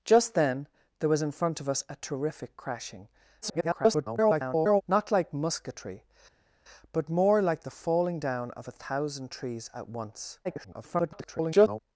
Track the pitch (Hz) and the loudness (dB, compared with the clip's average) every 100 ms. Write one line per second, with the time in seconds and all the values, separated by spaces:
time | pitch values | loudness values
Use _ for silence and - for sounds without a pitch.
0 | - 226 233 180 147 131 143 _ _ _ | 6 6 6 2 2 0 -8 _ _ _
1 | 156 151 151 - 170 151 139 135 - 143 | 2 2 0 -2 -2 -2 -4 -4 -6 -14
2 | - 135 151 - - - - 117 - 98 | -8 -4 -4 -6 -16 -12 -10 -8 -10 -14
3 | 104 _ _ _ - 160 165 - 226 156 | -20 _ _ _ -6 -4 -2 2 2 2
4 | - 117 220 160 131 160 160 202 - 196 | -2 2 4 4 0 2 4 2 4 0
5 | - 202 165 143 160 - - - 107 95 | 2 0 0 -4 -4 -4 -10 -12 -12 -14
6 | _ _ - _ _ _ - - _ 165 | _ _ -20 _ _ _ -20 -20 _ -4
7 | 147 165 196 208 185 160 135 - 170 170 | -2 2 4 4 2 0 -6 -8 0 2
8 | 175 170 143 123 120 - 123 - - 139 | 2 -2 -4 -4 -6 -10 -14 -14 -6 -4
9 | 151 139 131 - 127 117 110 120 - 117 | -4 -6 -12 -8 -8 -8 -10 -12 -10 -8
10 | 110 - - - 185 - 98 101 - 175 | -10 -12 -16 -10 -8 -8 -14 -16 -6 -2
11 | 170 - - - 160 170 214 208 _ | -2 -4 -10 -4 2 6 6 4 _